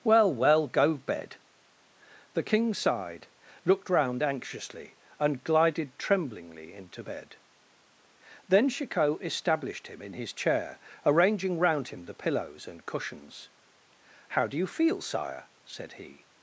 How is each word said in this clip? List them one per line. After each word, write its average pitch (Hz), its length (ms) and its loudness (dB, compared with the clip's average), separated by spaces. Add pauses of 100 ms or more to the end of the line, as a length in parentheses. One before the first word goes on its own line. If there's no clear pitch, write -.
"Well, 214 300 6
well, 143 340 6
go 147 300 4
bed." 85 400 -6 (960)
The 165 100 -2
king 226 300 2
sighed, 95 540 -4 (380)
looked 185 240 2
round 131 340 2
anxiously, 117 720 -6 (220)
and 147 240 0
glided 160 560 2
tremblingly 87 760 -2
into 98 300 -14
bed. 92 360 -12 (1080)
Then 214 220 6
Chicot 165 520 -2
established 156 680 -4
him 90 140 -14
in 101 120 -10
his 117 200 -8
chair, 104 460 0 (260)
arranging 175 540 2
round 156 300 2
him 90 160 -12
the 98 80 -12
pillows 87 540 -4
and 85 180 -16
cushions. - 640 -10 (800)
"How 123 180 0
do 120 100 -6
you 180 100 -2
feel, 311 340 0
sire?" 69 480 -6 (160)
said - 280 -12
he. 71 340 -18 (160)